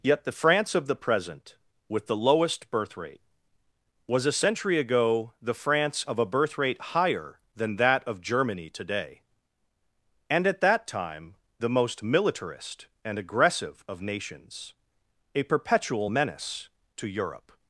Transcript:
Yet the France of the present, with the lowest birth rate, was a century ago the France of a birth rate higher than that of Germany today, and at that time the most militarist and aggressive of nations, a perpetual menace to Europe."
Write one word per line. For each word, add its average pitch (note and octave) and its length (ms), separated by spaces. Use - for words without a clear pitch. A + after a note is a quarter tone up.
Yet C#3+ 200
the B2+ 80
France F3 460
of D3+ 120
the C3+ 80
present, F2 600
with G#2+ 180
the A2 80
lowest D3 560
birth G#2+ 240
rate, D#2 240
was B2+ 180
a D3 60
century F#3+ 480
ago A2+ 640
the A#2+ 120
France D3 520
of A#2+ 120
a A#2 80
birth C3+ 320
rate C3 220
higher G#2+ 440
than A2 220
that B2+ 320
of G#2 140
Germany A2 480
today, F2 540
and F3 180
at F#3+ 140
that G#3 260
time E2 480
the A#2 120
most B2 340
militarist A#2+ 840
and G#2+ 140
aggressive G#2 680
of F2+ 120
nations, G2 760
a C#3 100
perpetual C3+ 640
menace A2 600
to - 100
Europe." F#2+ 500